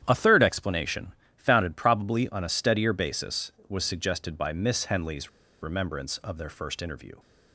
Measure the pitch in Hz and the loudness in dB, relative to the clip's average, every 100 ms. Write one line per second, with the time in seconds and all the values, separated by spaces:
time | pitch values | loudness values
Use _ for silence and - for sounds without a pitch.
0 | - 123 220 208 104 - 101 85 71 - | 2 4 6 8 6 2 -4 -2 -2 -6
1 | 90 - _ _ - 117 90 80 117 110 | -10 -18 _ _ 4 4 4 2 4 4
2 | 101 113 127 98 87 - 120 107 113 92 | 2 -2 -2 -4 -4 0 2 4 2 0
3 | 78 - - - - _ _ 95 - 87 | -2 -4 -6 -8 -10 _ _ -4 -4 -2
4 | 95 87 - 78 76 80 110 120 - 98 | -2 -2 -6 -6 -4 -2 -2 -2 -2 -2
5 | 80 71 - _ _ _ 80 92 90 73 | -2 -8 -12 _ _ _ -6 -4 -4 -6
6 | 69 - 107 82 76 - 73 - 85 69 | -8 -10 -10 -10 -10 -10 -10 -8 -8 -10
7 | 50 50 _ _ _ | -14 -20 _ _ _